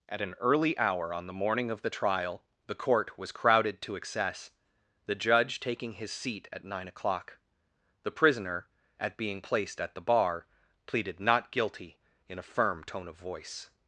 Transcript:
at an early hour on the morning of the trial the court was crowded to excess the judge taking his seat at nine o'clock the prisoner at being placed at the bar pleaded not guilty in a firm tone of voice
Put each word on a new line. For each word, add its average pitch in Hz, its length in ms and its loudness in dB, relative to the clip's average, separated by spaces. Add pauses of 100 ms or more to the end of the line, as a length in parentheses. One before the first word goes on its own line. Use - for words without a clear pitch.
at 104 120 -4
an 92 180 -2
early 151 380 4
hour 90 360 2
on 87 140 -6
the 92 60 -8
morning 110 380 0
of 107 100 -6
the 113 80 -2
trial 95 540 -2 (240)
the 104 80 -6
court 113 420 2
was 95 140 -8
crowded 110 500 4
to 107 140 -6
excess - 560 -4 (540)
the 104 100 0
judge 117 440 4
taking 120 340 -6
his 104 180 -10
seat 107 400 -8
at 90 140 -12
nine 92 220 -6
o'clock 92 500 -4 (640)
the 104 80 -2
prisoner 101 560 2 (320)
at 104 180 -4
being 98 240 -4
placed 104 400 -2
at 85 140 -6
the 90 60 -10
bar 90 460 2 (400)
pleaded 95 340 -4
not 117 300 2
guilty 98 480 -4 (300)
in 92 100 -8
a 90 40 -10
firm 95 400 0
tone 90 240 -8
of 82 100 -14
voice 87 540 -10 (160)